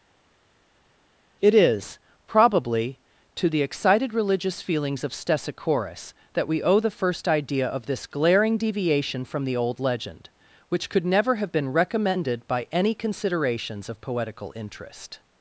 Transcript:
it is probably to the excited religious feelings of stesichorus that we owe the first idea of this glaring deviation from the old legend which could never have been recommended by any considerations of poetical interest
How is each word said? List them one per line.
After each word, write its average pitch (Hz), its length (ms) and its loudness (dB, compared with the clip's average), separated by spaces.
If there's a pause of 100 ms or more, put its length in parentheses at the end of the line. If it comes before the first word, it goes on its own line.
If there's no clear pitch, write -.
(1400)
it 208 120 6
is 131 460 4 (280)
probably 135 720 2 (360)
to 175 120 0
the 151 140 2
excited 208 520 2
religious 196 480 -2
feelings 147 440 -2
of 131 80 -6
stesichorus 135 1000 -4 (200)
that 127 140 -2
we 160 140 0
owe 190 200 4
the 214 80 -2
first 180 400 -4
idea 139 380 0
of 123 200 -4
this 139 220 -6
glaring 190 500 2
deviation 175 640 -2
from 139 220 -4
the 127 120 -2
old 120 220 -2
legend 123 520 -4 (380)
which 175 200 -4
could 170 160 0
never 214 300 2
have 208 160 -4
been 139 220 0
recommended 175 760 0
by 123 240 -2
any 202 240 2
considerations 151 920 -4
of 117 120 -10
poetical 113 540 -6
interest - 640 -14 (220)